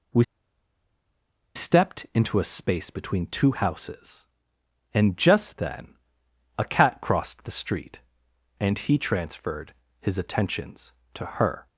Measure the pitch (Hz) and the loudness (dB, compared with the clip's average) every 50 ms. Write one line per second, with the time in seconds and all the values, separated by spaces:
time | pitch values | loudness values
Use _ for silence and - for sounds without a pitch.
0 | _ _ - 120 120 _ _ _ _ _ _ _ _ _ _ _ _ _ _ _ | _ _ 2 2 2 _ _ _ _ _ _ _ _ _ _ _ _ _ _ _
1 | _ _ _ _ _ _ _ _ _ _ _ - - - - 165 190 - - - | _ _ _ _ _ _ _ _ _ _ _ -6 0 4 4 4 4 4 -4 -16
2 | - _ _ 117 113 - - 101 85 - - - - - 90 82 - - _ 92 | -16 _ _ 2 2 4 2 0 0 0 -4 -2 -2 -2 -2 -2 -4 -8 _ -12
3 | - - - 92 85 - - - - 135 127 - 110 90 80 - - - - - | -6 -4 -4 -4 -4 -4 -2 2 2 2 2 2 -2 -2 -2 -4 -12 -12 -12 -14
4 | - - - - _ _ _ _ _ _ _ _ _ _ _ _ _ _ - 110 | -18 -20 -20 -20 _ _ _ _ _ _ _ _ _ _ _ _ _ _ 2 2
5 | 107 104 87 - - 165 196 214 - - - - 85 71 60 - 60 - _ _ | 2 2 2 4 4 6 6 4 2 -6 -6 -6 -6 -6 -6 -10 -16 -20 _ _
6 | _ _ _ _ _ _ _ _ _ _ _ - - - - - 160 131 - - | _ _ _ _ _ _ _ _ _ _ _ -6 -6 -2 4 4 4 4 4 -4
7 | - - 98 82 - - - - _ - - - - - 104 85 - - - - | -2 0 0 0 0 -6 -14 -12 _ -8 -8 -8 -4 -4 -6 -6 -6 -12 -20 -20
8 | _ _ _ _ _ _ _ _ _ _ _ _ 107 98 101 - - - 143 143 | _ _ _ _ _ _ _ _ _ _ _ _ -2 -2 -2 -2 0 0 0 0
9 | - - 110 92 82 78 - - - 87 78 76 76 - _ _ _ _ _ _ | 2 -2 -2 -2 -4 -6 -12 -10 -8 -8 -8 -8 -12 -16 _ _ _ _ _ _
10 | - 104 92 95 87 - - - 101 85 - - - - - - - - _ _ | -6 -4 -4 -4 -6 -4 -2 -2 -2 -2 -4 -8 -10 -12 -16 -20 -20 -20 _ _
11 | _ _ _ - - - - - 117 - - - - _ _ | _ _ _ -12 -12 -12 -2 -2 0 0 -2 -8 -18 _ _